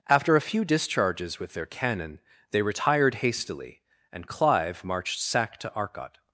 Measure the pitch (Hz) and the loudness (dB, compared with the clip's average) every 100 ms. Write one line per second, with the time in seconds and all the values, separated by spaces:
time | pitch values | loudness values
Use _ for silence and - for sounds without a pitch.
0 | - 139 - 156 - 220 185 156 - - | 4 4 6 4 4 -2 2 0 0 0
1 | 95 87 87 - 90 87 80 - 123 101 | 0 0 -8 -8 -8 -8 -8 -4 -2 -2
2 | 78 76 _ _ _ 104 104 101 139 147 | -6 -12 _ _ _ 0 0 0 0 4
3 | 139 117 123 110 - 76 64 - _ _ | 2 2 -2 -2 -8 -10 -12 -18 _ _
4 | _ 90 87 - 156 107 82 90 92 92 | _ -16 -12 2 4 4 2 -6 -4 -4
5 | - - - 123 110 - 110 107 101 - | -4 -6 -2 -2 -2 -6 -10 -6 -6 -8
6 | 65 _ _ | -14 _ _